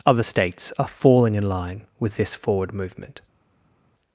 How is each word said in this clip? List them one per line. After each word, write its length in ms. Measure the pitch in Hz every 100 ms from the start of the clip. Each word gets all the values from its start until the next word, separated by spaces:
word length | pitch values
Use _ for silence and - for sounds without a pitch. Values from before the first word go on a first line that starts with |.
Other 200 | - 117
states 500 | 110 - 92 - - -
are 80 | 135
falling 480 | - 139 123 117
in 140 | 104 101
line 340 | 92 90 98 - _
with 160 | 113
this 180 | - 104
forward 400 | - - 98 92
movement. 480 | 98 92 - - - _ _ _ _ _ _ _ _ _